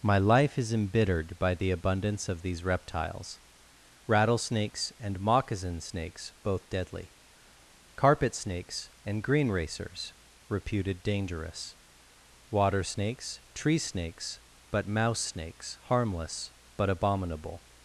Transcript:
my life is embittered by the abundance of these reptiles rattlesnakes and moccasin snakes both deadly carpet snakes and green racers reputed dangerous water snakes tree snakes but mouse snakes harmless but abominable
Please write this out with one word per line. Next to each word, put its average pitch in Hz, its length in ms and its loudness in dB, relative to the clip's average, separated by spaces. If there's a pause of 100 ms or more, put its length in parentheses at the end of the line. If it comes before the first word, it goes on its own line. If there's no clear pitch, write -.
my 104 140 6
life 113 400 6
is 117 160 0
embittered 95 640 2
by 92 160 2
the 92 160 0
abundance 95 580 0
of 87 140 -4
these 87 220 -4
reptiles 87 760 -4 (680)
rattlesnakes 107 920 2
and 101 200 -6
moccasin 98 600 0
snakes - 640 -10
both 95 300 -2
deadly 92 400 -8 (840)
carpet 139 380 4
snakes - 560 -8 (160)
and 104 160 -2
green 139 280 2
racers - 680 -4 (340)
reputed 95 560 -2
dangerous 87 720 -6 (760)
water 98 320 4
snakes - 600 -6 (120)
tree 156 240 0
snakes - 640 -6 (300)
but 101 180 -2
mouse 113 320 0
snakes - 640 -8
harmless 104 680 -2 (240)
but 98 140 2
abominable 87 720 0 (220)